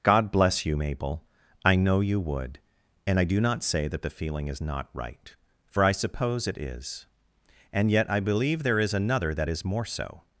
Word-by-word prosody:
"God 105 +1 +6
bless 95 -2 +4
you, 75 -1 0
Mabel! 75 0 -4 0.4
I 95 0 +8
know 95 +1 +4
you 100 0 +1
would, 70 -3 -6 0.5
and 95 -1 +3
I 90 - +5
do 95 +4 +1
not 120 0 +1
say 75 -3 +1
that - - -6
the - - -4
feeling 75 -2 -5
is 70 +2 -7
not 70 -4 -5
right, - - -11 0.3
for 100 - +2
I 95 - +7
suppose 120 +4 -2
it 95 - -4
is; 65 -3 -9 0.7
and 105 +2 +3
yet 110 +1 +4
I 100 0 +1
believe 125 +11 +1
there 120 -5 +3
is 105 -1 +1
another 100 -6 0
that 80 +1 -2
is 80 +2 -4
more 105 +4 -2
so." - - -7
95 Hz, 200 wpm, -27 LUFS, 75-105 Hz, 0.7 s, I